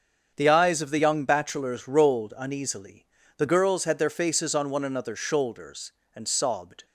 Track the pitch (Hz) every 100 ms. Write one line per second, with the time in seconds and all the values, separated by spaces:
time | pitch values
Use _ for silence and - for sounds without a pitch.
0 | _ _ _ - 143 156 180 151 143 151
1 | 151 156 135 143 147 147 131 120 - 143
2 | 147 123 107 - 131 139 135 104 95 95
3 | _ _ _ _ 147 180 190 180 160 151
4 | 151 - 170 151 151 147 143 143 139 131
5 | 120 104 - 151 127 95 76 69 - _
6 | _ 123 110 - 135 101 90 - -